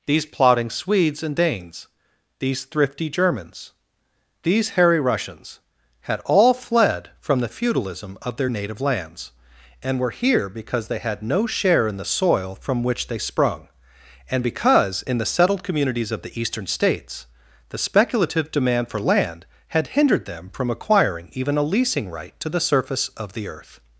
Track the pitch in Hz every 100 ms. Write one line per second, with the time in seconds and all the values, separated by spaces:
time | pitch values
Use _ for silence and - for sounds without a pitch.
0 | - 156 151 - 131 120 117 - - 208
1 | 160 147 160 143 170 104 87 - - _
2 | _ _ _ _ 135 131 - 156 135 -
3 | 160 175 185 120 82 - - _ _ _
4 | _ _ _ _ 165 214 214 - 175 165
5 | 127 110 - 80 - - _ _ _ _
6 | - 110 - 165 240 247 - 233 185 90
7 | - _ - 131 117 - 240 170 95 87
8 | 95 95 123 117 131 110 101 104 139 110
9 | 80 82 - _ _ - - _ 131 131
10 | 127 - 247 220 98 107 107 120 110 117
11 | 117 104 107 156 226 - 190 156 110 98
12 | - - 185 113 92 95 - 123 120 120
13 | - 113 - - 135 78 80 _ _ _
14 | - - - 131 120 - 240 247 101 95
15 | - 120 110 - 180 196 - 156 139 120
16 | 107 110 - - 117 - 98 - 202 104
17 | - - - _ _ _ _ - - 196
18 | 240 233 180 165 147 147 127 120 120 107
19 | 120 214 98 82 - _ _ 160 160 277
20 | 294 160 101 82 90 - 123 117 - 208
21 | 120 85 87 127 131 147 147 208 247 147
22 | 98 82 85 _ 160 165 - 139 - 131
23 | - - 101 113 98 78 - - _